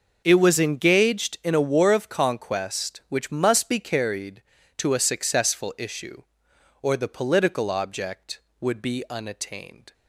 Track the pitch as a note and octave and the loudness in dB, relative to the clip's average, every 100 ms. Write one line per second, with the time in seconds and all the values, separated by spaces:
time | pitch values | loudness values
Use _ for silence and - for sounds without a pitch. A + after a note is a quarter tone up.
0 | _ _ E3 F3+ F3+ D#3+ D#3 C#3+ E3+ F#3 | _ _ 4 6 6 4 0 2 4 4
1 | A3 G#3+ - - E3+ D#3+ C#3+ D3 F#3+ G#3+ | 4 0 -8 -6 0 0 2 4 4 2
2 | - - C3 A#2+ - G2+ F#2+ - - - | -2 -2 0 -2 -6 -6 -6 -8 -8 -12
3 | _ C3 - D3+ F#3+ A3+ - A#3+ - D3 | _ -6 -6 0 2 2 0 -6 -2 -2
4 | A#2+ G2+ G2 G2 _ _ _ - C#3+ B2+ | 0 -4 -8 -16 _ _ _ -4 -2 0
5 | - B2+ - B2+ A#2 - G#2 - G#2+ - | 0 -2 -2 0 0 -4 -8 -8 -12 -10
6 | - - _ _ _ _ _ _ C#3 C3+ | -14 -18 _ _ _ _ _ _ -2 -2
7 | A#2+ - B2+ F3+ F#3 - G#2 F#2+ F#2+ G2 | -2 -4 2 2 2 0 -2 -2 -4 -6
8 | F#2+ F#2+ - - _ _ B2 A#2 B2 B2 | -8 -10 -14 -18 _ _ -4 -4 -6 -6
9 | - A#2 G#2+ G#2 - G2 F2+ E2 - _ | -8 -10 -10 -12 -12 -14 -16 -20 -20 _